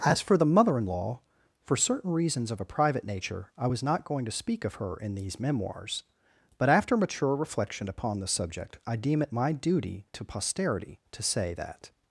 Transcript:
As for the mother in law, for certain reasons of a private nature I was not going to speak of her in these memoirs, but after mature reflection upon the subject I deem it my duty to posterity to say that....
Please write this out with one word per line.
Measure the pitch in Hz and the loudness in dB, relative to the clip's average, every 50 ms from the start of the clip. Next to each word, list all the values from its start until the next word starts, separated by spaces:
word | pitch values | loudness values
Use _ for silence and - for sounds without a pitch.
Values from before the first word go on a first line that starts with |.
| - | 4
As | 147 - - | 4 2 2
for | - - 202 | 4 2 4
the | 165 160 | 6 6
mother | 151 165 202 233 220 143 120 | 6 8 6 6 6 4 2
in | 107 | 0
law, | 92 90 90 92 110 123 - _ _ _ _ _ _ _ _ _ | 0 -2 -2 -2 -4 -6 -6 _ _ _ _ _ _ _ _ _
for | - 143 | 0 2
certain | - - - 247 285 - 185 | 2 4 2 0 0 0 0
reasons | 170 165 170 165 - 127 117 107 | 2 2 2 2 0 0 -2 -2
of | 113 101 | -4 -6
a | 95 | -6
private | - - - 151 151 135 127 - | -6 2 4 4 4 4 0 -2
nature | 98 101 92 - - 95 92 98 - _ | -4 -6 -4 -4 -6 -6 -8 -8 -12 _
I | - 123 | -2 0
was | 127 127 113 | 0 0 2
not | 131 139 160 180 - | 0 0 0 0 -2
going | - 151 135 123 | -4 -4 -2 -2
to | 110 | -4
speak | - - - - 233 220 - | -6 -4 -2 -4 -4 -2 -2
of | 104 - | -6 -4
her | - 110 92 87 | -4 -6 -6 -4
in | - - 104 101 | -6 -6 -6 -4
these | 98 98 95 - - | -4 -6 -8 -6 -4
memoirs, | 120 143 147 117 92 98 92 92 95 - - - _ _ _ _ _ _ _ _ _ _ _ | -2 -2 0 0 -2 -4 -6 -10 -10 -8 -10 -10 _ _ _ _ _ _ _ _ _ _ _
but | _ 127 135 | _ 4 6
after | 151 202 208 - 254 | 6 6 6 4 2
mature | 226 190 - - - 151 135 139 | 2 2 0 0 0 0 0 2
reflection | 139 156 - - 117 104 - - - 104 95 | 0 -2 -2 -2 -2 -2 -2 -4 -6 -6 -6
upon | 92 - - 113 104 101 | -6 -4 -4 -2 -2 -2
the | 95 92 | -2 -2
subject | - - 92 82 82 90 85 - - - _ | -2 -2 -2 -4 -6 -10 -12 -12 -16 -12 _
I | 117 120 | -4 -4
deem | 113 110 139 151 151 | -2 0 0 2 0
it | 147 - | 0 0
my | 110 117 123 151 | 0 0 0 0
duty | 160 135 - 160 185 165 113 92 92 95 - _ | -2 0 0 0 0 2 0 -2 -8 -10 -12 _
to | - - | -14 -14
posterity | 107 - - 107 - - - - 196 170 110 90 - 71 - _ _ _ | -12 -8 -6 -6 -4 -4 -2 -2 0 0 0 -2 -4 -8 -16 _ _ _
to | - - | -12 -6
say | 110 - - 123 95 87 | -4 -2 0 0 -2 -2
that.... | 87 82 78 76 80 _ - - _ _ _ _ | -4 -6 -8 -10 -12 _ -20 -20 _ _ _ _